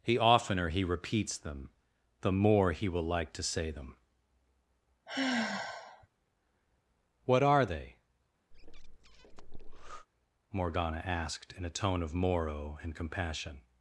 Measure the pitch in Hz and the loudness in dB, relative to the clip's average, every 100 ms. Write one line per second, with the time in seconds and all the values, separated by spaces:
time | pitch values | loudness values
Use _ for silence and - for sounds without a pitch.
0 | - 120 113 120 - 92 85 87 90 87 | 2 4 8 8 6 0 2 0 0 0
1 | - 110 98 - 82 71 64 _ _ _ | 0 0 0 -6 -8 -10 -12 _ _ _
2 | _ _ 101 95 104 104 92 80 101 85 | _ _ 0 6 6 8 6 2 -2 -2
3 | 82 87 82 - 87 - 80 76 67 - | 0 -2 -2 -6 -4 -4 -4 -8 -14 -18
4 | _ _ _ _ _ _ _ _ _ _ | _ _ _ _ _ _ _ _ _ _
5 | - - 262 240 214 202 - - - - | -10 -2 0 0 -2 -4 -8 -10 -16 -20
6 | - _ _ _ _ _ _ _ _ _ | -20 _ _ _ _ _ _ _ _ _
7 | _ _ - 127 139 143 113 76 67 - | _ _ 2 4 6 4 2 -2 -8 -20
8 | _ _ _ _ _ - - - - - | _ _ _ _ _ -16 -12 -12 -12 -14
9 | - - - - - - - - - - | -20 -20 -18 -16 -8 -8 -6 -10 -12 -14
10 | - _ _ _ _ 98 87 85 82 80 | -16 _ _ _ _ -2 0 0 0 -2
11 | 85 87 78 - - - 87 - 101 90 | -2 -4 -4 -8 -12 -10 -8 -2 0 0
12 | 80 87 90 87 80 76 76 76 82 78 | 0 0 2 2 0 -4 -8 -8 -10 -8
13 | 82 - 85 80 80 71 _ _ | -6 -4 -4 -6 -10 -14 _ _